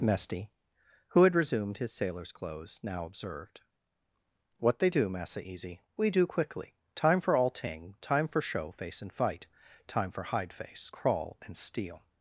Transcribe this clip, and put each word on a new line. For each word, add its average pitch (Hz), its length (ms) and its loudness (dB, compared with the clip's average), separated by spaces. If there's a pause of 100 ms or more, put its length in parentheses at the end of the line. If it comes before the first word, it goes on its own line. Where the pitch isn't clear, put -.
Mesty, 101 500 0 (580)
who 175 140 8
had 180 120 6
resumed 107 420 0
his 120 160 -4
sailor's 87 380 -4
clothes, 80 520 -8
now 90 220 -6
observed, 85 560 -10 (960)
"What 120 220 2
they 185 100 4
do, 139 200 2
Massa 92 320 -4
Easy, 90 400 -10 (140)
we 214 140 2
do 180 180 4
quickly - 500 -4 (200)
time 175 260 4
for 170 140 4
all 127 160 4
ting, 85 500 -10
time 147 260 2
for 156 140 0
show 80 300 -4
face - 300 -6
and 101 120 -10
fight 101 340 -2 (400)
time 95 240 -2
for 95 120 -6
hide 92 280 -4
face, - 380 -8
crawl, 82 560 -2
and 92 140 -10
steal." 87 460 -6 (180)